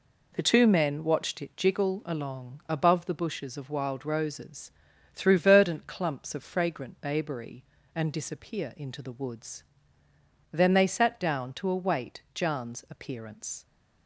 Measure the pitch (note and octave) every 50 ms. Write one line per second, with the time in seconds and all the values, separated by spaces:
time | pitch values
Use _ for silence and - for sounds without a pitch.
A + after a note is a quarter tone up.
0 | _ _ _ _ _ _ _ - D#3 - - A#3+ B3 A3 G3 E3+ D3+ D3 C#3+ D3+
1 | D#3+ D#3+ D#3+ D3+ - - - - D3 - _ - - F#3+ F#3+ G3 G3 F#3+ F#3 G#3
2 | - - E3 D3+ C#3+ C#3 C3 C3 B2+ B2 B2+ D3 _ - D#3+ C#3 F#3 E3+ F3+ F3
3 | E3 - E3 - F3 D#3 - - - C3 - D3 B2+ C3 D3 C#3+ C#3 C#3 C3+ B2+
4 | - D3+ D3+ D#3 D#3 D3+ C#3 - - - - - - - _ _ _ _ _ _
5 | _ _ _ - - F#3+ F#3+ F3 - G3 G3 G3+ G3+ F3 E3 - - - - -
6 | F#3 E3 C#3 B2+ - - - C#3 - - - F#3 E3+ E3+ D#3+ - C#3 A#2+ - _
7 | - C#3+ C#3+ D#3 D3+ D3 C#3 A#2+ A#2 - - B2+ _ _ _ _ _ _ _ E3
8 | D#3+ D#3 C#3 D#3 - - D3+ - - - - G#3 D#3 A#2+ - - D3 C3 A#2+ -
9 | B2+ C3 A#2+ B2 C#3 B2+ A#2 A2+ - - - - _ _ _ _ _ _ _ _
10 | _ _ _ _ _ _ _ _ _ _ - D#3 F3+ F3+ F#3 F#3+ F#3+ F#3 - -
11 | A#3 A#3 - _ - E3 D3 C3+ B2 C3 C3 - - F#3+ F#3 F#3 F3+ F#3+ E3+ C3
12 | A#2+ - _ - _ _ _ - F3+ E3 D3+ C3+ A#2+ A#2+ A#2+ - - _ - _
13 | - - C3 A#2 A2+ A2 G#2 G#2+ - - - - _ _ _ _ _ _ _ _
14 | _